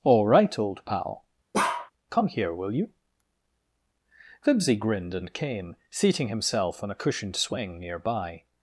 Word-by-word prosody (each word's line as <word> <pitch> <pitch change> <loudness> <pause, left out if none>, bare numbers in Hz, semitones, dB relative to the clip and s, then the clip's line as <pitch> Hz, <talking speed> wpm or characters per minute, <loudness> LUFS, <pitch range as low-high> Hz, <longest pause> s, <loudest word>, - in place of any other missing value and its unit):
"All 105 -2 +7
right, 205 - +7
old 100 -4 -2
pal; - - -5 0.9
come - - +3
here, 85 - -2
will 95 +4 -5
you?" 180 - -2 1.5
Fibsy 205 - +5
grinned 105 -4 -2
and 90 -1 -7
came, 105 - -5
seating 180 - +2
himself 110 0 -1
on - - -4
a - - -8
cushioned 100 -3 -2
swing 90 -4 -2
nearby. 85 -1 -5
105 Hz, 130 wpm, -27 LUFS, 90-125 Hz, 1.5 s, All